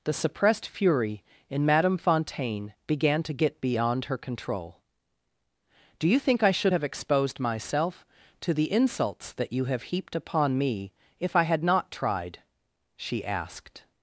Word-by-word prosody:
The 155 Hz, -, -1 dB
suppressed 200 Hz, +9 st, +2 dB
fury 120 Hz, -, +1 dB, 0.3 s
in 140 Hz, +1 st, 0 dB
Madame 160 Hz, +5 st, +5 dB
Fontaine 130 Hz, -, -1 dB
began 155 Hz, +1 st, +2 dB
to 155 Hz, -, -5 dB
get 150 Hz, +1 st, 0 dB
beyond 120 Hz, 0 st, 0 dB
her 135 Hz, -2 st, -3 dB
control. 100 Hz, -8 st, -7 dB, 1.2 s
"Do 160 Hz, -, +2 dB
you 240 Hz, +10 st, +5 dB
think 255 Hz, -4 st, +2 dB
I 200 Hz, -2 st, +7 dB
should 190 Hz, 0 st, +2 dB
have 175 Hz, -5 st, +1 dB
exposed 140 Hz, -1 st, 0 dB
myself 135 Hz, -, -2 dB, 0.4 s
to 170 Hz, -, 0 dB
the 155 Hz, +1 st, +1 dB
insults 220 Hz, -, 0 dB
that -, -, -5 dB
you 130 Hz, +1 st, 0 dB
have 125 Hz, -2 st, -2 dB
heaped 180 Hz, -1 st, -5 dB
upon 150 Hz, -5 st, 0 dB
me 105 Hz, -9 st, -2 dB, 0.3 s
if 180 Hz, +1 st, -4 dB
I 170 Hz, -, +7 dB
had 165 Hz, -1 st, +1 dB
not 180 Hz, +1 st, +2 dB
tried?" 90 Hz, -2 st, -3 dB, 0.6 s
she -, -, -5 dB
asked. -, -, -7 dB
150 Hz, 155 wpm, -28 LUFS, 125-170 Hz, 1.2 s, I